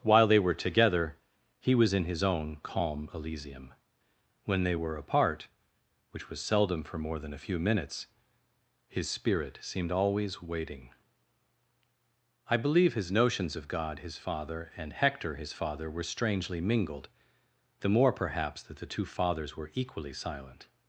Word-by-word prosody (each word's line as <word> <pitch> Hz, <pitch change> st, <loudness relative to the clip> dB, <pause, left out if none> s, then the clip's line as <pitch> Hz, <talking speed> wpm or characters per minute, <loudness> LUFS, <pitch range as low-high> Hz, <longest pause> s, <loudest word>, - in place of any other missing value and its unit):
While 110 Hz, +1 st, +9 dB
they 110 Hz, 0 st, +8 dB
were 90 Hz, -4 st, +2 dB
together, 90 Hz, -5 st, +4 dB, 0.4 s
he 130 Hz, -, +4 dB
was 115 Hz, -5 st, +6 dB
in 95 Hz, -3 st, +2 dB
his 90 Hz, +1 st, -2 dB
own 80 Hz, -5 st, 0 dB
calm 75 Hz, -2 st, -2 dB
elysium; 70 Hz, -5 st, -9 dB, 0.7 s
when 95 Hz, -2 st, +2 dB
they 90 Hz, -1 st, +2 dB
were 80 Hz, -2 st, -2 dB
apart, 75 Hz, -, +1 dB, 0.6 s
which -, -, -10 dB
was -, -, -7 dB
seldom 100 Hz, -6 st, +2 dB
for 80 Hz, +3 st, -8 dB
more 80 Hz, +1 st, -3 dB
than 75 Hz, -1 st, -9 dB
a 75 Hz, +1 st, -12 dB
few 95 Hz, -, -2 dB
minutes, 95 Hz, -1 st, 0 dB, 0.8 s
his -, -, -3 dB
spirit -, -, -1 dB
seemed 90 Hz, -2 st, -3 dB
always 100 Hz, 0 st, 0 dB
waiting. 80 Hz, -7 st, -7 dB, 1.6 s
I 120 Hz, -, +6 dB
believe 155 Hz, +7 st, +5 dB
his 95 Hz, -4 st, -3 dB
notions 105 Hz, -8 st, +3 dB
of 75 Hz, -2 st, -9 dB
God 80 Hz, -2 st, -4 dB
his -, -, -9 dB
father, 80 Hz, +2 st, -6 dB
and 80 Hz, -3 st, -8 dB
Hector 140 Hz, -, +1 dB
his 75 Hz, 0 st, -8 dB
father, 80 Hz, +1 st, -5 dB
were 85 Hz, +2 st, -5 dB
strangely 90 Hz, -1 st, -1 dB
mingled 90 Hz, -, 0 dB, 0.7 s
the 100 Hz, -, -1 dB
more 125 Hz, +6 st, +7 dB
perhaps -, -, -3 dB
that -, -, -15 dB
the -, -, -10 dB
two -, -, -3 dB
fathers 85 Hz, -4 st, -2 dB
were 75 Hz, -1 st, -9 dB
equally 105 Hz, -, -5 dB
silent. 65 Hz, 0 st, -9 dB
85 Hz, 155 wpm, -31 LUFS, 75-105 Hz, 1.6 s, While